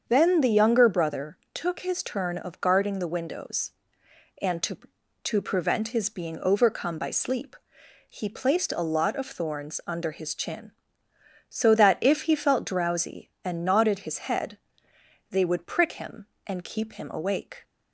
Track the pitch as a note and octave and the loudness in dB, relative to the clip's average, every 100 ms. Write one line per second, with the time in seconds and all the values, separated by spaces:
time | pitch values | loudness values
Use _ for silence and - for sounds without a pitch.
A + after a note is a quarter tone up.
0 | _ B3 E4+ F4+ B3+ G#3 A3 A#3+ A#3 F3+ | _ 4 6 4 4 6 6 6 6 4
1 | D#3 C3+ D3+ - _ - F4 F4+ F4+ F4+ | 0 -2 -8 -14 _ -6 -4 -4 -4 -4
2 | - G#3 F3+ F3 F3+ - F#3 F#3 G3+ G3 | -4 -4 -4 -4 -8 -2 2 4 2 -2
3 | F3 E3+ E3+ - - - - _ _ _ | -2 -4 -4 -10 -8 -8 -8 _ _ _
4 | _ - _ - F#3+ E3+ - G2+ - _ | _ -20 _ -4 -2 -2 -4 -8 -14 _
5 | _ _ - G#2 - - F#3 B2+ - A#3 | _ _ -2 -2 0 0 0 -2 0 -2
6 | F#3+ - E3 E3 F#3 G3 A#3+ - F3 D#3+ | -4 -6 -8 -2 0 4 4 2 -4 -4
7 | D3+ - - B3+ - - _ _ - _ | -4 -4 -2 -4 -4 -18 _ _ -20 _
8 | _ - G#3 - C4 F4 - - E3 D#3 | _ -6 -6 -2 0 0 0 -2 0 2
9 | F3 - F3 - D#3+ D3 D3 - - E3+ | 0 -2 -8 -4 -4 -4 -8 -10 -6 -4
10 | D#3+ - D#3 - - - - _ _ _ | -4 -6 -10 -6 -6 -8 -12 _ _ _
11 | _ _ _ _ _ - A3+ A3 G3+ - | _ _ _ _ _ 0 4 6 6 6
12 | C4 D4+ - D#4 D4 C4+ F#3 F3+ F3 F3 | 2 2 2 2 2 0 0 -2 0 -2
13 | - - - _ F#3 E3+ F3 G3+ A3 G3 | -4 -10 -18 _ -6 -2 2 4 4 0
14 | - - - A#3+ - - _ _ _ _ | -4 -10 -4 -4 -4 -10 _ _ _ _
15 | _ _ _ F#3+ F3 F3 - - E4+ - | _ _ _ 0 0 0 -2 0 0 -2
16 | - - G3+ _ - F#3 - - A3 - | -12 -12 -20 _ -8 -8 -6 -6 -6 -8
17 | D3 - F3+ F#3+ - - _ _ _ | -8 -4 -2 -4 -6 -18 _ _ _